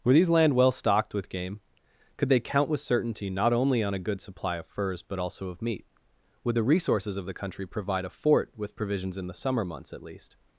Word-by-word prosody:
Were 125 - +6
these 170 +5 +7
land 160 -3 +6
well 130 +1 +6
stocked 110 -3 +1
with 100 -3 -4
game? 95 +2 -6 0.6
Could 140 - 0
they 130 -2 +6
count 140 +5 +1
with 150 -2 +1
certainty 115 -5 -1
not 100 +5 +2
only 125 -1 +3
on 100 -1 -1
a 95 - -2
good 95 +2 -3
supply 95 -3 -5
of 85 - -9
furs, 95 -3 -4
but 95 - -7
also 90 +1 -4
of 90 0 -11
meat? 115 -4 -4 0.6
Would 120 -1 0
the 115 -2 +2
resources 110 - +2
of 95 - -5
the - - -6
country 95 -1 -7
provide 95 -1 -3
a - - -7
fort 150 0 +3
with 105 -1 -7
provisions 95 -3 -3
in 90 -1 -5
the 90 - -8
summer 130 -6 -1
months 85 - -10
at - - -11
least? - - -14
105 Hz, 235 wpm, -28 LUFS, 95-125 Hz, 0.6 s, these